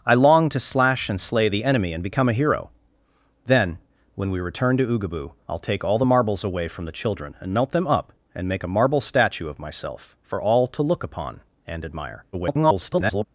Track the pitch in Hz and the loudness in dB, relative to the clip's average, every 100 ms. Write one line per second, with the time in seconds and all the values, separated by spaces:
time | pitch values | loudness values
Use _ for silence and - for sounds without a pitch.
0 | - 123 139 160 160 135 - 135 131 131 | 4 6 8 6 4 0 0 2 2 0
1 | - 98 - 117 110 101 123 131 90 82 | -2 -2 0 0 2 0 0 0 0 -4
2 | 95 - 127 110 147 80 50 _ _ _ | -4 0 0 0 0 -2 -6 _ _ _
3 | _ _ _ _ - 127 95 82 _ _ | _ _ _ _ 2 2 4 -4 _ _
4 | _ - 98 92 90 - 127 131 117 117 | _ -6 -4 -2 -4 -2 2 2 2 0
5 | 95 82 71 - - 85 - 101 92 110 | -2 -6 -10 -14 -10 -8 -4 -2 0 2
6 | 131 127 107 101 101 90 82 - 82 - | 4 4 4 -2 -2 -4 -6 -6 -10 -4
7 | 113 98 73 - 92 101 135 170 147 117 | -4 -4 -8 -10 -2 -2 0 -2 0 0
8 | - _ _ - 92 95 87 98 131 143 | -2 _ _ -8 -4 -4 -2 2 2 2
9 | - 131 110 - 80 71 76 - 73 60 | 0 2 2 0 -8 -8 -10 -8 -8 -10
10 | - _ _ 101 101 120 127 - 147 170 | -18 _ _ -2 2 2 2 -2 -2 -2
11 | - - 69 52 _ _ - 82 80 76 | -4 -8 -10 -12 _ _ -10 -10 -8 -8
12 | 69 55 _ 92 87 147 156 196 - - | -10 -12 _ -4 -2 2 4 2 0 -2
13 | 95 101 - | 0 -2 -4